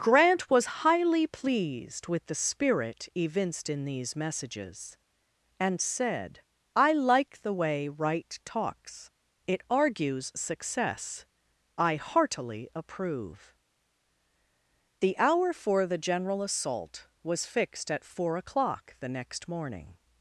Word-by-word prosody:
Grant 320 +10 +8
was 250 -3 +4
highly 330 0 +5
pleased 205 - -3
with 170 -2 -2
the 160 - -5
spirit 230 - +1
evinced 170 0 -1
in 145 -2 -3
these 130 -3 -5
messages, 135 - -6 0.6
and 185 -2 +1
said:" 250 -2 -1 0.4
I 295 +3 +8
like 265 -1 +4
the 210 -2 -2
way 150 -6 -1
Wright 155 +2 -3
talks; - - -6 0.3
it 185 0 -1
argues 165 - +1
success. - - -3 0.5
I 165 -2 +3
heartily 130 - 0
approve." 160 - -7 1.5
The 190 0 +3
hour 340 +8 +5
for 195 - +2
the 180 -1 -2
general 185 +4 -1
assault 200 - -3 0.2
was 170 0 -1
fixed 215 -8 -2
at 150 - -2
four 170 -2 -3
o'clock 260 +8 -2
the 130 - -7
next 130 +6 -7
morning. 140 - -8
175 Hz, 115 wpm, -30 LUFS, 150-250 Hz, 1.5 s, Grant